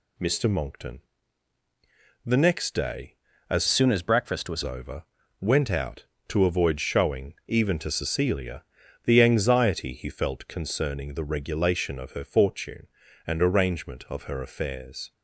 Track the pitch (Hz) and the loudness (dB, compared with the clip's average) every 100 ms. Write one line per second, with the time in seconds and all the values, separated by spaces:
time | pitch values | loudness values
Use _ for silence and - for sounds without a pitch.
0 | _ _ 87 - 113 92 71 - 64 62 | _ _ -4 0 0 0 -2 -8 -12 -12
1 | _ _ _ _ _ _ _ _ _ _ | _ _ _ _ _ _ _ _ _ _
2 | _ _ 117 127 170 175 - - 65 60 | _ _ 0 4 4 2 -4 -4 -4 -8
3 | 65 _ _ _ _ 85 - - 131 98 | -12 _ _ _ _ -2 0 2 4 2
4 | - 117 - 87 - 82 71 64 64 69 | 2 0 0 -8 -6 -6 -6 -8 -10 -12
5 | _ _ _ _ 98 139 123 85 64 - | _ _ _ _ 2 2 2 -2 -2 -10
6 | _ _ - 104 92 87 85 76 - 110 | _ _ -2 2 4 4 2 2 0 0
7 | 85 65 69 - - 117 104 85 80 - | 0 -2 -10 -16 -2 0 0 -2 -4 -6
8 | 71 - 139 71 60 64 _ _ - _ | -4 -2 -2 -2 -6 -12 _ _ -20 _
9 | - 117 117 113 101 123 117 82 65 67 | 4 6 8 6 4 4 4 0 -6 -8
10 | 71 - 73 67 - - 78 - 76 69 | -10 -4 -4 -4 -10 -8 -6 -2 -2 -4
11 | 69 73 73 76 71 78 87 87 - 67 | -6 -6 -4 -6 -4 0 0 0 -4 -8
12 | 64 - 69 - 98 - - - - _ | -8 -10 0 4 4 2 -12 -14 -20 _
13 | _ _ - 80 90 95 92 85 - 64 | _ _ -6 2 2 4 2 -2 -6 -14
14 | - 71 - 69 64 - 73 65 64 - | -10 -10 -8 -8 -8 -6 -6 -6 -12 -14
15 | - _ | -16 _